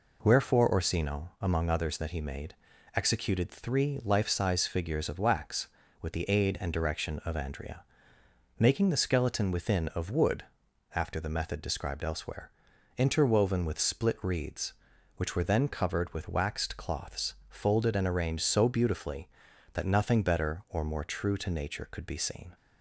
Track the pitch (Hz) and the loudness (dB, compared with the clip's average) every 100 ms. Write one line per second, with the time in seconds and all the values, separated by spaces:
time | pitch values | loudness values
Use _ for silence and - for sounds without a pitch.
0 | _ _ 107 127 - 123 120 98 - 87 | _ _ 6 6 6 4 6 4 2 0
1 | 73 71 85 _ 98 85 85 82 80 - | 0 -4 -8 _ 0 2 2 2 0 -4
2 | 78 85 73 69 76 - _ - - - | -6 -4 -6 -6 -10 -14 _ -20 -6 -2
3 | - 117 - 92 90 - - 131 147 139 | -2 -2 -2 -2 -2 -6 -4 0 0 -4
4 | 107 101 107 - 95 92 - 92 85 78 | 0 2 2 0 0 0 0 -2 -2 -4
5 | 78 82 107 87 - - - _ _ _ | -4 0 0 0 -2 -10 -10 _ _ _
6 | 98 82 - 101 98 95 90 82 78 76 | -6 -4 2 2 2 0 -2 0 -2 -2
7 | - 76 - 78 67 - - - - _ | -4 -4 -4 -4 -4 -8 -10 -12 -16 _
8 | - - _ _ _ _ 113 135 196 151 | -20 -20 _ _ _ _ 4 6 2 2
9 | - 127 123 - 101 87 - 98 80 - | 2 2 2 2 0 0 0 0 0 -4
10 | 85 135 - - - _ _ _ _ 87 | -2 2 2 0 -8 _ _ _ _ -4
11 | 82 80 80 80 80 78 78 - 71 69 | -4 -4 -2 -4 -4 -6 -6 -4 -4 -4
12 | 80 78 - - - _ _ _ _ - | -4 -4 -8 -12 -14 _ _ _ _ 0
13 | 131 - 135 110 98 92 82 78 - - | 2 4 4 6 4 2 0 -2 -4 0
14 | 113 - 95 87 69 - - - _ _ | 0 0 -2 -2 -4 -8 -10 -10 _ _
15 | _ - 95 - 87 107 139 - 90 85 | _ -6 -2 0 2 2 2 0 0 0
16 | 87 80 85 87 98 - - - - 80 | -2 -6 -4 -2 -2 -2 -8 -6 -4 -4
17 | - - - - - - 104 110 113 101 | -6 -8 -8 -10 -20 -2 2 2 2 2
18 | 92 90 82 80 - 107 120 120 117 92 | 0 2 0 -2 0 4 4 4 0 0
19 | 78 71 - - - - - - 87 101 | -4 -8 -10 -20 -20 -20 -8 -4 2 2
20 | - 117 90 82 78 85 - 85 78 78 | 4 2 4 2 0 -4 -6 -4 -2 -2
21 | 76 - 104 101 - 82 71 - - - | -4 -2 -2 0 -2 -2 -4 -8 -10 -10
22 | 82 76 - - 85 - _ _ | -8 -6 -6 -6 -14 -20 _ _